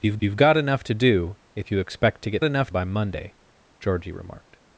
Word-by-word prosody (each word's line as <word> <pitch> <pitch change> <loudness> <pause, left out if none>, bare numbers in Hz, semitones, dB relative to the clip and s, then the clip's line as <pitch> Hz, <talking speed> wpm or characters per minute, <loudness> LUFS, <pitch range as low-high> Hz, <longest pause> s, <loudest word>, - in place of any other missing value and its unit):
"You've 105 -1 0
you've 100 -1 -1
got 155 +7 +7
enough 135 -4 +1
to 120 - -3
do 100 -6 +2 0.2
if 105 - -9
you 100 - 0
expect 95 -1 -1
to - - -5
get - - -2
enough 135 -4 +1
by 90 0 -1
Monday," 100 +1 -5 0.4
Georgie 90 -3 -4
remarked. - - -18
105 Hz, 200 wpm, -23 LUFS, 95-135 Hz, 0.4 s, got